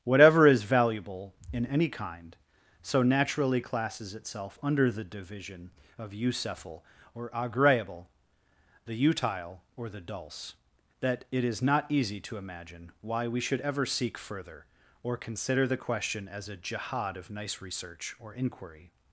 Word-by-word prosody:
Whatever 150 +5 +10
is 130 -7 +8
valuable 105 -5 +1 0.2
in 120 -1 -2
any 150 +5 +2
kind, 85 - -10 0.5
so 130 +9 +2
naturally 135 0 +3
classes 110 -3 -6
itself 100 -2 -10
under 140 -4 +3
the 110 - -7
division 95 -2 -13 0.3
of 110 -3 -11
USEFUL 120 +4 -4 0.3
or 120 0 -9
AGREEABLE, 120 -7 +2 0.8
the 115 - -8
UTILE 110 - 0
or 120 -3 -8
the 105 0 -12
DULCE, 85 - -11 0.5
that 125 -1 -1
it 130 -1 0
is 120 -2 -2
not 145 +3 +3
easy 120 -9 0
to 115 - -9
imagine 85 -3 -13
why 115 +2 -3
we 120 +1 -2
should 135 +1 -1
ever 140 0 -1
seek 125 -2 -2
further, - - -12 0.4
or 120 0 -3
consider 130 +4 0
the 130 0 -1
question 110 -4 -4
as 100 0 -9
a 105 -2 -11
jihad 95 +2 -5
of 90 - -14
nice 105 0 -7
research 90 -2 -8
or 110 -2 -15
inquiry. 90 -10 -8
115 Hz, 145 wpm, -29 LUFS, 100-130 Hz, 0.8 s, Whatever